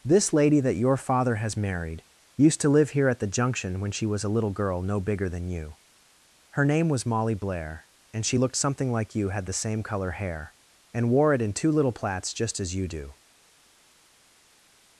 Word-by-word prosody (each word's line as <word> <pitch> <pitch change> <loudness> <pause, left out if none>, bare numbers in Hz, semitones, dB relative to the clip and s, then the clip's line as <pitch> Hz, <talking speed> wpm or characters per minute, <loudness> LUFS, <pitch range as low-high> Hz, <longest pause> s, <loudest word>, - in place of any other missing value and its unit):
"This 195 -3 +5
lady 150 -1 +6
that 130 -3 0
your 130 +5 +3
father 125 -2 +1
has 110 -1 -4
married, 85 -6 -5 0.3
used 155 +4 +6
to 150 - +4
live 150 0 +5
here 140 -1 +3
at 125 -2 +1
the 105 - -2
Junction 100 -3 -1
when 100 0 -4
she 110 +3 -2
was 105 0 -2
a 105 - -2
little 110 0 0
girl 95 -3 -3
no 100 +3 -2
bigger 100 -1 -2
than 90 0 -8
you. 80 -4 -9 0.7
Her 145 - +2
name 155 +3 +3
was 130 -6 -1
Molly 110 -1 0
Blair, 85 -6 -7 0.2
and 110 0 -5
she 125 - +2
looked 130 0 +1
something 140 -3 0
like 110 -1 -3
you 100 -3 -1
had 100 -2 -5
the 95 - -7
same 110 +2 -2
color 95 -3 -4
hair, 85 -5 -8 0.4
and 120 +1 0
wore 145 +4 +5
it 135 - +1
in 105 -3 -2
two 155 +9 +1
little 150 -4 +3
plaits 100 -3 -4
just 110 -3 -3
as 90 -3 -4
you 95 0 -3
do. 75 -4 -11
110 Hz, 205 wpm, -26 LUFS, 95-130 Hz, 0.7 s, lady